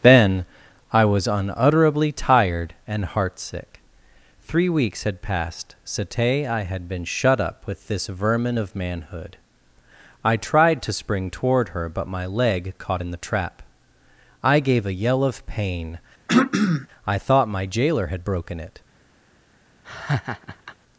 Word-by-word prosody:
Then, 105 -8 +8 0.5
I 110 0 +6
was 100 -3 +2
unutterably 150 +10 +3
tired 90 - +2
and 105 -2 -3
heartsick. 85 - -5 0.7
Three 170 +3 +2
weeks 135 - 0
had 95 -4 -4
passed 85 -5 -5
sate 120 +8 -1
I 115 -2 -2
had 90 -2 -8
been 90 -3 -6
shut 130 +9 +3
up - - -4
with - - -9
this 100 -4 -3
vermin 115 +5 0
of 105 -5 -4
manhood. 90 -4 -8 0.9
I 110 +1 +3
tried 155 +9 +4
to 110 - -3
spring 100 -2 -3
toward 130 0 +1
her, 85 0 -6
but 80 - -6
my 90 -1 -6
leg 95 -3 -1
caught 90 -2 -4
in 90 0 -7
the 85 - -8
trap. - - -4 0.8
I 140 +4 +6
gave 130 -6 +1
a 95 - -3
yell 125 +8 +1
of 135 -3 -2
pain. 85 -6 -6 1.1
I 100 0 0
thought 135 +3 +4
my 95 -2 -4
jailer 125 - 0
had 90 -2 -7
broken 85 -4 -5
it. 80 - -15
105 Hz, 135 wpm, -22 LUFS, 90-125 Hz, 1.1 s, Then